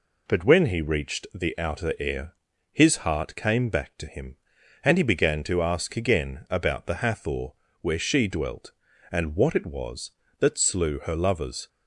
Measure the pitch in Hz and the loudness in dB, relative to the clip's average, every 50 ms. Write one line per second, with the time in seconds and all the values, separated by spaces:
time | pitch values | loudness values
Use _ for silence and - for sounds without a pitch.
0 | _ _ _ _ _ - 107 90 82 110 160 190 120 101 92 82 76 76 78 76 | _ _ _ _ _ 0 0 2 6 8 8 8 8 2 2 -2 0 0 0 0
1 | 71 - - - - - - 95 92 82 - - 82 80 76 - 87 80 - - | -2 -4 -8 -10 -10 -12 -8 -4 -4 -2 -2 -2 -4 -4 -4 -2 -2 -4 -2 -2
2 | 73 71 69 67 67 - _ _ _ _ _ _ _ _ _ - 151 165 - - | -2 -4 -2 -4 -6 -10 _ _ _ _ _ _ _ _ _ 6 6 6 6 0
3 | - 82 76 76 78 - - - - 107 110 123 123 113 90 76 69 - _ - | -2 -2 -2 -2 -4 -6 -10 -4 -2 0 2 2 0 0 -2 -2 -4 -4 _ -14
4 | - - - 71 67 65 65 _ _ _ _ _ _ _ _ _ - 139 165 185 | -14 -12 -10 -12 -12 -12 -14 _ _ _ _ _ _ _ _ _ 0 2 2 4
5 | 160 110 92 - 90 80 76 76 76 - 90 87 82 85 87 85 - - - 120 | 4 2 2 4 2 2 2 0 -2 -2 0 0 0 0 -2 -4 -6 -8 -8 -4
6 | 117 123 113 85 69 67 67 71 - _ 92 90 82 82 69 58 _ - 87 - | 0 2 2 2 0 -4 -8 -12 -8 _ -4 -2 0 -2 -2 -2 _ -6 -6 -2
7 | - 117 107 - - 82 69 64 64 64 _ _ _ _ _ _ - 82 80 - | -2 -4 -4 -4 -6 -6 -4 -4 -6 -8 _ _ _ _ _ _ -4 -4 -2 -2
8 | - - - 143 113 95 - 82 71 64 60 - - - _ _ _ _ _ _ | -2 0 2 2 2 0 -2 -4 -4 -4 -6 -10 -18 -20 _ _ _ _ _ _
9 | _ - - 87 85 78 76 87 120 160 - - - 85 71 67 62 60 60 65 | _ -6 -4 -2 -2 -2 2 2 2 2 2 -2 -4 -4 -8 -8 -8 -8 -8 -12
10 | - - _ _ _ _ _ _ - - - - - - - 92 85 78 73 67 | -14 -16 _ _ _ _ _ _ 2 2 2 2 0 0 2 2 0 0 0 -4
11 | - - 80 80 90 98 98 80 71 64 - - - _ _ _ _ | -4 -4 -2 0 0 0 0 -2 -4 -8 -8 -12 -14 _ _ _ _